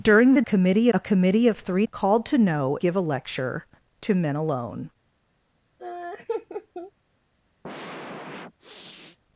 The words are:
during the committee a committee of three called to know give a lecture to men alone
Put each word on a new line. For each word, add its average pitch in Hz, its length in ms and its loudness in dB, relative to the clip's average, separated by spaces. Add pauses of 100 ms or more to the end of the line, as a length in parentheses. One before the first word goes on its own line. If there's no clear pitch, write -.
during 226 320 6
the 269 100 6
committee 208 540 2
a 185 40 2
committee 190 480 2
of 214 120 2
three 190 320 -2
called 214 360 0
to 294 120 0
know 147 400 2
give 175 180 0
a 196 60 0
lecture 139 640 -6 (380)
to 226 120 -2
men 165 220 0
alone 151 540 -6 (4000)